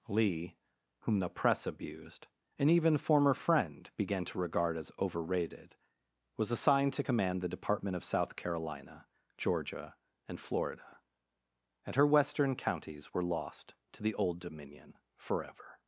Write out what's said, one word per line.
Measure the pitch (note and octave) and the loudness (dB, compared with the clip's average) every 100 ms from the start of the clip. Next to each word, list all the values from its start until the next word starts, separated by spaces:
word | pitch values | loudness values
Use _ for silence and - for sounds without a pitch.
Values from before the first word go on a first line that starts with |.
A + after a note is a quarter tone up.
| - | 0
Lee, | G#2 G#2+ E2 F2 _ _ _ _ _ | 2 2 0 -6 _ _ _ _ _
whom | - G#2 | 0 0
the | F2+ | 0
press | - B2 G#2+ | 2 2 2
abused | - D2+ D#2 D#2 D#2+ - - _ _ - | -2 -6 -10 -10 -14 -16 -20 _ _ 0
and | C#3+ | 2
even | E3+ D#3+ D3+ | 4 4 2
former | - D3+ C#3+ | 4 4 4
friend | C3 - D#3+ E2 C#2+ - | 2 2 2 2 -8 -14
began | - F#2+ F#2+ | -4 -2 0
to | F2 - | -2 -2
regard | F2 F2 E2+ E2 | 0 2 2 0
as | D#2 - | -6 -2
overrated, | G2 F2 E2 F#2 E2+ - - - _ _ _ _ _ - | -2 -2 0 0 -2 -6 -18 -20 _ _ _ _ _ -4
was | G#2+ | 0
assigned | A#2 - C#3 C#3 | 4 4 6 4
to | - | 0
command | - A#2+ F#2 F#2 | 0 2 2 0
the | F2+ | -2
Department | - - G#2 G#2 | -4 -2 0 0
of | F2+ | -4
South | - F#2+ F2 | 0 0 0
Carolina, | - F2+ E2+ D#2+ D2 C#2 D#2 - _ _ _ | -2 -4 -2 -4 -6 -10 -18 -20 _ _ _
Georgia, | G#2 E2+ D2 D2+ D2+ - _ _ - | 0 0 0 -8 -10 -14 _ _ -10
and | F2 | -10
Florida; | - F#2+ D2+ C#2+ - - _ _ _ _ _ _ _ _ | -2 0 0 -4 -16 -20 _ _ _ _ _ _ _ _
and | - | -4
her | A#2 D3 | 2 6
western | D3 C3+ - C#3 | 4 4 2 0
counties | C3 - E2+ D#2+ D2 - | 2 -2 -2 -6 -12 -4
were | F2+ | -2
lost | F2 E2+ D2 - - _ _ | 0 0 -2 -10 -18 _ _
to | - | -4
the | G#2+ | -2
Old | G#2+ F#2+ F2 | 2 0 0
Dominion | F2 D#2 C#2+ C#2+ D2 - _ | -6 -10 -12 -14 -18 -20 _
forever. | _ - F#2+ C#2+ - - - | _ -2 -2 -2 -12 -20 -20